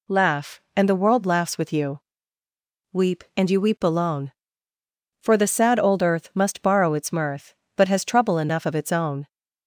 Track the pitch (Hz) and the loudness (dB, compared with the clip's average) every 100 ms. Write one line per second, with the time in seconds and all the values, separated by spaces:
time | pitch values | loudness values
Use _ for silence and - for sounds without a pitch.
0 | - 190 185 147 - - _ - 196 190 | -2 0 2 0 -8 -20 _ 0 2 2
1 | 202 247 185 175 170 - 160 151 143 139 | 2 2 0 -2 -2 -6 -4 -2 -4 -8
2 | _ _ _ _ _ _ _ _ _ 185 | _ _ _ _ _ _ _ _ _ -2
3 | 185 175 - - 185 190 214 214 180 165 | 0 -2 -6 -2 0 2 0 0 0 0
4 | 170 143 139 _ _ _ _ _ _ _ | -2 -4 -8 _ _ _ _ _ _ _
5 | _ _ - 214 208 - 233 240 196 190 | _ _ 0 2 2 2 2 4 2 2
6 | 180 165 - 190 196 - 196 202 170 151 | 0 0 -4 -2 -2 0 0 2 2 -2
7 | - 165 151 139 - _ _ - 190 190 | -4 -4 -4 -6 -14 _ _ 0 2 2
8 | - 240 220 165 151 160 160 156 - 170 | 0 0 2 0 0 -2 -2 -4 -2 -2
9 | 160 139 143 _ _ _ | -2 -6 -10 _ _ _